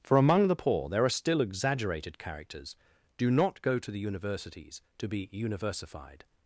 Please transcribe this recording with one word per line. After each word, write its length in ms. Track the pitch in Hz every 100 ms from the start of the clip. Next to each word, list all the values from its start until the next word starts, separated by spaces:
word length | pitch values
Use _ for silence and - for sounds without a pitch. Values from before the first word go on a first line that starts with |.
For 140 | - 135
among 300 | 139 180 196
the 80 |
poor 340 | 175 139 90 71
there 160 | 101
are 60 | 127
still 320 | - - 165
exaggerated 760 | 110 95 135 139 104 80 85 -
characters; 580 | 92 76 76 76 69 - _ _ _ -
do 140 | 123
not 300 | 127 185 -
go 160 | 135 123
to 120 | -
the 80 | 101
Universities 840 | 104 95 101 98 - 87 76 - _ -
to 100 | 107
be 200 | 104 95
universified. 920 | 98 113 98 107 98 90 - 67 69 - _